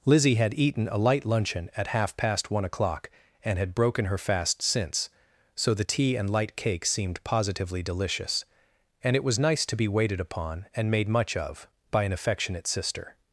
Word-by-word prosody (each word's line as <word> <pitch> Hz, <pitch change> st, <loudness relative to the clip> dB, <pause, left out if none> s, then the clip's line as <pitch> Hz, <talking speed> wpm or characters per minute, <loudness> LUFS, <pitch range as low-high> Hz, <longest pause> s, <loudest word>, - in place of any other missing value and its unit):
Lizzie 140 Hz, -2 st, +7 dB
had 110 Hz, -1 st, +2 dB
eaten 145 Hz, -7 st, +2 dB
a -, -, -3 dB
light 125 Hz, +6 st, +3 dB
luncheon 105 Hz, -6 st, 0 dB
at -, -, -2 dB
half -, -, -1 dB
past -, -, 0 dB
one 105 Hz, -2 st, -1 dB
o'clock, 90 Hz, -, -3 dB, 0.3 s
and 105 Hz, -4 st, -1 dB
had 95 Hz, -2 st, -3 dB
broken 120 Hz, 0 st, +2 dB
her 100 Hz, 0 st, -1 dB
fast 90 Hz, -4 st, 0 dB
since, -, -, +1 dB, 0.5 s
so -, -, +2 dB
the 105 Hz, 0 st, -1 dB
tea 130 Hz, +4 st, +2 dB
and 100 Hz, -4 st, -2 dB
light 110 Hz, +1 st, 0 dB
cake 95 Hz, -7 st, -2 dB
seemed 90 Hz, -5 st, 0 dB
positively 95 Hz, -5 st, -1 dB
delicious, 90 Hz, +1 st, -1 dB, 0.6 s
and 125 Hz, 0 st, +3 dB
it 135 Hz, -, +2 dB
was 130 Hz, -3 st, +2 dB
nice 155 Hz, 0 st, +3 dB
to -, -, -3 dB
be 115 Hz, -1 st, +1 dB
waited 105 Hz, -2 st, +1 dB
upon 85 Hz, 0 st, -7 dB
and 110 Hz, -2 st, 0 dB
made 105 Hz, -1 st, +2 dB
much 115 Hz, 0 st, +1 dB
of -, -, -6 dB, 0.2 s
by 110 Hz, -, +3 dB
an 100 Hz, -1 st, -1 dB
affectionate 90 Hz, -, -2 dB
sister. -, -, -2 dB
110 Hz, 190 wpm, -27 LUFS, 95-120 Hz, 0.6 s, Lizzie